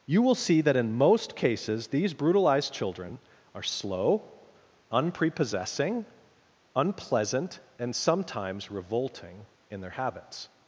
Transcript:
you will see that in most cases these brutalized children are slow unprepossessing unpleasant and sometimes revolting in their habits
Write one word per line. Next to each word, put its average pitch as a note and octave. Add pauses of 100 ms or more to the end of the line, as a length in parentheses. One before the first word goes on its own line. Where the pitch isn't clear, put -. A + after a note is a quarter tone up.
you E3+
will B3
see D#3+
that D3
in A#2
most D#3
cases A2
these E3
brutalized D3
children G2 (360)
are G2
slow G#2 (640)
unprepossessing D#3 (720)
unpleasant C3+ (200)
and B2
sometimes G#2+
revolting G2+ (240)
in G2+
their F#2
habits A2 (180)